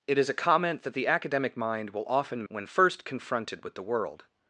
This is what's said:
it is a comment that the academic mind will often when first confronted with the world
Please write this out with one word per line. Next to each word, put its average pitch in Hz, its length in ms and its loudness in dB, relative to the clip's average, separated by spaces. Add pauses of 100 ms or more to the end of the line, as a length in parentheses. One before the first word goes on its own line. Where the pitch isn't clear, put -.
it 139 100 4
is 135 120 4
a 135 40 -2
comment 170 480 2
that - 120 -8
the 127 140 -2
academic 139 480 0
mind 110 360 -2
will 104 160 -4
often 123 400 0
when 104 180 -8
first 185 380 4
confronted 117 600 -6
with 90 100 -10
the 101 80 -10
world 95 420 -4 (260)